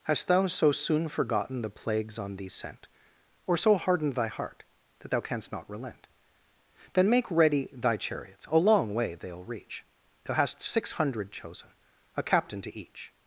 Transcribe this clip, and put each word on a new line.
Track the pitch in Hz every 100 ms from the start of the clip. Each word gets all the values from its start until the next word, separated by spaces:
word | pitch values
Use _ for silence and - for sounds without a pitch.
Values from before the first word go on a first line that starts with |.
Hast | - 151 -
thou | 180 190
so | - 151
soon | 143 - 156 160
forgotten | - 120 110 104 131
the | 110
plagues | - - 110 110 110
on | 101 98
thee | 95
sent, | - 80 - - _ _ _ _ _
Or | -
so | 170 214
hardened | 208 - 175 151
thy | 123
heart | 110 - - - - _ _ _
that | 131
thou | 123
can'st | - 117 -
not | 98 -
relent? | 104 127 - - _ _ _ _ _ _ _ -
Then | - 196
make | 247 -
ready | 165 156 147 131
thy | 131 120 110
chariots, | - 85 - - -
a | 165
long | 190 208 110
way | 104 104 85
they'll | 95 87
reach; | 92 113 - - _ _ _ _
Thou | -
hast | 127 143 -
six | - 226 -
hundred | - 147 117 98
chosen, | - 85 85 - _ _ _ _ -
a |
captain | - 175 - 101
to | 107 113
each. | 90 - - _